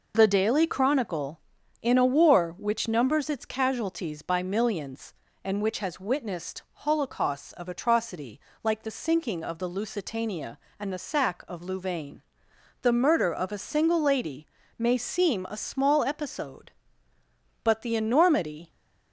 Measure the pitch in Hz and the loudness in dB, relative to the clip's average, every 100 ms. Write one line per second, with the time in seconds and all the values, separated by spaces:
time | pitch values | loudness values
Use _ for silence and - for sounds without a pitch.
0 | _ 220 220 190 202 285 320 - 262 294 | _ 4 4 6 4 4 2 2 2 2
1 | 220 156 143 165 _ _ _ _ 233 254 | 0 -4 -4 -8 _ _ _ _ 2 4
2 | 254 277 330 214 170 175 202 - - 226 | 4 6 6 6 4 -4 -4 -2 0 0
3 | 254 302 285 285 - - 262 254 202 - | 2 0 -2 -6 -6 -2 -2 0 -4 -4
4 | 165 147 - 180 185 208 240 180 139 127 | -8 -8 -2 -2 0 0 0 0 -6 -12
5 | - _ _ _ 196 202 214 - 190 165 | -18 _ _ _ -4 -2 -2 -2 -8 -6
6 | 196 277 226 175 - - _ _ 294 311 | -4 -4 -2 -6 -8 -14 _ _ -2 0
7 | 269 - 160 143 - - 175 175 - 233 | -2 -2 -2 -2 -10 -12 -10 -4 2 2
8 | - 160 135 104 _ _ 220 220 220 - | 0 -10 -12 -14 _ _ -4 -4 -6 -6
9 | - 330 294 175 156 160 180 180 214 208 | 0 0 0 -4 -6 -6 -6 -4 -6 -6
10 | - 226 226 180 127 - _ _ 196 185 | -6 -6 -4 -4 -8 -12 _ _ -6 -6
11 | - 302 220 - - 170 175 190 185 175 | -2 0 0 -4 -12 -10 -6 -4 -4 -4
12 | 143 - _ _ _ _ _ _ 240 240 | -6 -14 _ _ _ _ _ _ 2 4
13 | 269 320 185 - 185 208 - 302 320 339 | 4 4 2 0 -4 -4 -2 0 2 2
14 | 294 277 175 135 - _ _ - 233 247 | 2 0 -2 -8 -16 _ _ -2 0 0
15 | - - 359 202 185 208 - - 277 302 | -2 0 2 2 -4 -10 -8 0 2 2
16 | 247 294 294 - 139 135 - _ _ _ | 0 -4 -6 -6 -10 -12 -20 _ _ _
17 | _ _ _ _ _ _ - 220 240 226 | _ _ _ _ _ _ 0 0 0 -2
18 | 214 254 359 262 160 151 170 _ _ _ | 2 4 6 4 0 -8 -16 _ _ _
19 | _ | _